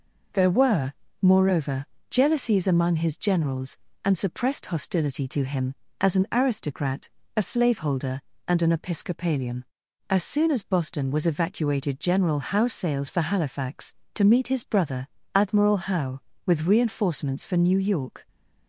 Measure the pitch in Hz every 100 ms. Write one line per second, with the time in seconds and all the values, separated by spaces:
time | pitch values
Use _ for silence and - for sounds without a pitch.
0 | _ _ _ - 185 190 262 180 131 -
1 | - _ 185 190 190 175 143 135 139 -
2 | _ - 285 311 - 202 180 170 170 165
3 | 165 - - 185 143 131 131 - - -
4 | - 190 185 - 254 277 - 165 - 175
5 | 151 - 135 147 135 139 131 - - _
6 | 196 185 190 233 269 226 156 - 139 135
7 | - - - - 196 240 240 233 156 135
8 | 135 135 _ - - 175 165 165 - 165
9 | - 170 175 143 123 123 - _ _ _
10 | _ 190 - 294 320 262 - 185 160 -
11 | 135 147 160 147 165 - 147 143 143 135
12 | - 190 175 147 - 196 240 - 170 139
13 | 143 - 156 196 147 - 131 - - -
14 | - - 202 247 - 262 - 208 160 131
15 | 127 - - 196 202 208 208 202 185 185
16 | 135 131 - - - 160 160 214 240 -
17 | 190 156 139 135 - 175 175 190 190 175
18 | 127 - - _ _ _